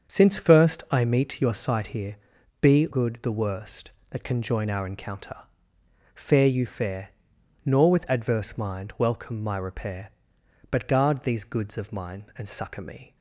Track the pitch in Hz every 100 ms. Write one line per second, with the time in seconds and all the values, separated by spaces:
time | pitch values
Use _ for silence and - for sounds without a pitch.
0 | _ - 196 - - 160 160 - - 131
1 | 120 120 139 - 123 104 - 113 104 113
2 | 101 101 _ _ _ _ 143 143 160 131
3 | 117 117 123 107 104 95 101 - - _
4 | _ - - 123 110 113 107 101 95 98
5 | - 98 - - - _ _ _ _ _
6 | _ - - 143 135 127 120 - 107 95
7 | 98 _ _ _ _ _ - 135 165 180
8 | - 127 113 113 101 - 101 95 101 -
9 | 117 113 - 110 107 98 92 - 107 92
10 | 104 _ _ _ _ _ _ 131 - 131
11 | 143 139 - 113 - 117 107 - 98 104
12 | 90 98 104 - 104 - - - 82 -
13 | - _